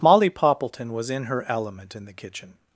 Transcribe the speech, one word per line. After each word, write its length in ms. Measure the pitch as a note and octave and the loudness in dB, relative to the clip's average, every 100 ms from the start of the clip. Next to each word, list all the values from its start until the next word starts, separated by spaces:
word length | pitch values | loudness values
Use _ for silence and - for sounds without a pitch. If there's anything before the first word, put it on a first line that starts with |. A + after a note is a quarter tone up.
Molly 280 | D#3 G3+ G3 | 8 6 4
Poppleton 600 | - D3+ C#3+ B2 - A#2 | 2 2 2 -4 -8 -8
was 200 | A2+ A#2 | -8 -6
in 140 | C3+ | -6
her 200 | B2 B2+ A#2+ | -4 -6 -4
element 480 | A2+ G#2+ F#2+ F#2+ | -6 -6 -10 -16
in 100 | A2 | -16
the 80 | G2+ | -16
kitchen. 420 | F#2+ G2 - F#2 _ _ | -16 -16 -16 -18 _ _